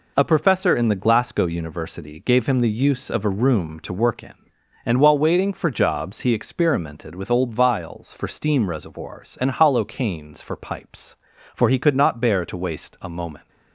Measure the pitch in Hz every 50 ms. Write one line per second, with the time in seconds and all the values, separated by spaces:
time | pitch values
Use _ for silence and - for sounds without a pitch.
0 | _ _ _ - 139 - 160 147 - 190 190 - - 185 151 120 120 110 104 95
1 | - 110 113 120 123 - - - 95 85 82 85 82 82 80 87 82 - - 92
2 | 76 76 76 80 _ - 123 127 120 143 131 127 120 113 107 117 135 143 139 -
3 | - - - 107 101 104 95 101 120 135 127 101 85 78 80 80 - - 95 95
4 | 113 120 - - - 117 - _ _ _ _ _ _ _ _ _ _ 117 120 127
5 | 143 151 151 143 151 160 170 180 190 202 185 - - 156 120 - 104 85 76 73
6 | 78 92 - - - 123 117 107 - - - - 170 165 143 101 82 76 73 -
7 | - 80 82 92 95 - 120 123 131 123 110 113 123 127 113 92 82 85 - -
8 | - - - - - 95 - - - 151 151 135 107 90 82 78 - 82 - 85
9 | 80 - 98 - - - - - 127 135 127 - 160 147 135 120 104 - - -
10 | 135 107 90 78 76 78 78 - - - 90 - - - 87 - - _ - -
11 | - - - _ _ _ _ _ - - _ - 123 113 131 127 - 151 139 131
12 | 143 160 - 120 123 117 101 92 87 - - 90 90 87 80 76 - - - _
13 | - 90 82 87 85 85 76 - _ _ _ _ _ _